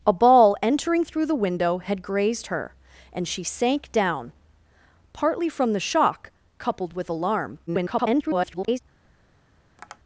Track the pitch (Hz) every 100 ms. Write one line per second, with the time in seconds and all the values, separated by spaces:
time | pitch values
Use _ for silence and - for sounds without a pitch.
0 | - 180 240 254 214 202 214 294 - 339
1 | 339 311 311 302 196 180 170 180 180 202
2 | 180 196 202 233 - 165 - - - -
3 | - - 170 - 170 - 240 285 - 220
4 | 190 147 123 - _ _ _ _ _ _
5 | _ - 302 - 339 - 247 208 - 320
6 | 247 - - _ _ _ - - 175 170
7 | 175 160 180 214 120 131 - 170 180 240
8 | 226 277 302 277 240 170 202 247 _ _
9 | _ _ _ _ _ _ _ _ - -